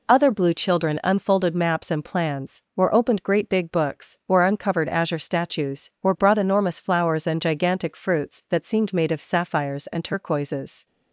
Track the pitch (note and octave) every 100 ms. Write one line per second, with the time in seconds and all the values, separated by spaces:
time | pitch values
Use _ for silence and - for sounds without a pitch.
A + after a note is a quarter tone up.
0 | - B3+ C#4+ G#3 F3+ E3 - F3 D#3 D3+
1 | - G3 - G3 F3+ E3+ E3+ D#3+ - D#3
2 | - F#3 D#3+ C#3 C3+ - _ - F#3 A#3
3 | B3 G#3 - G#3 - F#3 E3+ E3+ D3 -
4 | - - - F#3 F3+ G#3 G#3 F3 D#3 E3
5 | E3 D#3+ - E3+ E3+ - C#3 C#3 - _
6 | F#3+ F#3 G3+ G#3+ F#3+ G3+ F#3+ - - F3
7 | E3+ D#3+ E3 D#3+ E3 D3+ F3+ F#3 E3 -
8 | - E3 - - _ E3+ - A3 G#3+ F3+
9 | D#3+ D#3+ - F3 F3 D#3 C#3+ C#3+ - E3
10 | - G3 - D3 C#3+ C#3 C3+ - _ _
11 | _